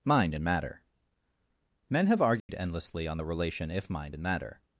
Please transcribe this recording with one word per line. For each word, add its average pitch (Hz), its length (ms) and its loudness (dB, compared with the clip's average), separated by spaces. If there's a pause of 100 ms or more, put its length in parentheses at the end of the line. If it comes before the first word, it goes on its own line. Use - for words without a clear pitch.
Mind 123 280 4
and 76 100 -2
Matter 82 380 0 (1040)
Men 165 200 2
have 208 160 4
argued 117 340 2
endlessly 82 500 -4
on 80 120 -4
the 80 80 -4
relation 82 440 -2
if 92 200 -6
mind 73 260 -6
and 73 100 -10
matter. 82 380 -4 (200)